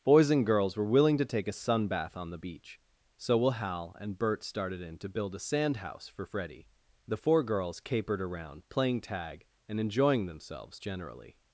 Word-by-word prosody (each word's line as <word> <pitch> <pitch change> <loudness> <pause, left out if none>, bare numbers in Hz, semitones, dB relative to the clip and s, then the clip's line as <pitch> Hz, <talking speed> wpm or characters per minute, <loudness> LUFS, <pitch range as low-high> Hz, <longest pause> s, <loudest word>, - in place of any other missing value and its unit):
Boys 150 +2 +9
and 135 -7 +4
girls 100 -3 +3
were 105 -1 0
willing 145 +7 +6
to 145 - +3
take 110 -6 -2
a 105 - -2
sun 110 +1 +1
bath 95 - -4
on 90 -1 -8
the 85 - -9
beach, 85 0 -13 0.4
so, 120 - +2
will 125 +3 +4
Hal 90 -7 -6
and 100 -1 -7
Bert 110 0 -1
started 95 -3 -5
in 85 -2 -11
to 100 - -8
build 100 -1 -4
a 100 - -9
sand 150 -3 0
house 90 -4 -10
for - - -10
Freddie, - - -8 0.4
the 110 - -2
four 155 +6 +4
girls 95 -6 -2
capered 110 -5 -2
around, 80 -5 -8
playing 125 -4 +1
tag 85 -7 -8 0.2
and 105 0 -4
enjoying 115 0 +3
themselves 80 -3 -13
generally. 95 -6 -10
105 Hz, 200 wpm, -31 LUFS, 90-120 Hz, 0.4 s, Boys